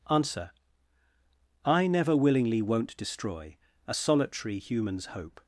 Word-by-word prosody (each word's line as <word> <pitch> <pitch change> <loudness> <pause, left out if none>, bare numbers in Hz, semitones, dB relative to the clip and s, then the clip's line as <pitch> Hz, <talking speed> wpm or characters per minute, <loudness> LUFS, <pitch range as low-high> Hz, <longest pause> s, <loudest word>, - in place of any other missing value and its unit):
Answer. 150 - 0 1.1
I 175 +6 +4
never 170 -3 +3
willingly 130 -6 +4
won't 115 +2 -1
destroy 80 -2 -8 0.3
a - - -3
solitary 135 -9 0
humans 100 -4 -4
hope. - - -12
120 Hz, 110 wpm, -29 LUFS, 105-150 Hz, 1.1 s, I